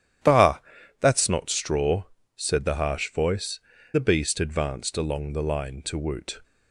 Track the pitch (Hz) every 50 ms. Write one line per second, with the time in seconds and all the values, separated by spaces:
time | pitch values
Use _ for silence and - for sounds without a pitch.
0 | _ _ _ _ _ 151 143 123 101 78 71 - _ - - - - - _ _
1 | - 135 131 - - - 90 69 - - - - - - 78 73 71 73 82 98
2 | - - - _ _ _ _ - - - - 73 69 76 71 73 76 73 69 65
3 | - - _ - 78 85 95 101 - - - - _ _ _ - - _ - 151
4 | 131 - 87 78 73 - - - 87 76 76 80 76 71 65 60 - - - 85
5 | 80 76 71 73 73 73 71 78 76 78 76 73 69 67 67 69 - - - 76
6 | 73 78 71 60 - - - - - _ _ _ _ _